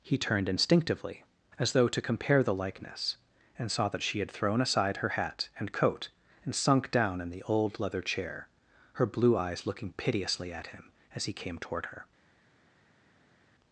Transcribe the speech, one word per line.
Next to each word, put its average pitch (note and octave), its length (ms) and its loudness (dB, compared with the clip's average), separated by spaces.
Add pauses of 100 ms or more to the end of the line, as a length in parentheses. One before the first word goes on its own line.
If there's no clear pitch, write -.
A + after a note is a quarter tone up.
He - 160 0
turned G2 320 2
instinctively G2 720 2 (360)
as B2+ 140 0
though B2 140 6
to A#2 140 0
compare C3+ 400 4
the A2+ 140 2
likeness - 640 -6 (400)
and A#2 140 -4
saw G#2+ 180 2
that - 120 -4
she - 180 -2
had - 120 -4
thrown A2 300 2
aside G2+ 360 2
her A2 120 -2
hat - 400 -4 (100)
and G#2 120 -4
coat - 380 0 (340)
and B2 120 -6
sunk C3+ 340 4
down G2 320 0
in F2 80 -6
the F#2 140 -10
old A2 360 0
leather F#2+ 220 -2
chair, - 480 -6 (440)
her B2+ 120 2
blue A2+ 320 4
eyes F2 300 -2
looking G2 280 -6
piteously F2+ 600 -2
at D#2+ 140 -10
him - 240 -18 (220)
as - 120 -6
he G#2 80 -6
came E2+ 260 -8
toward - 280 -4
her. - 180 -14 (1700)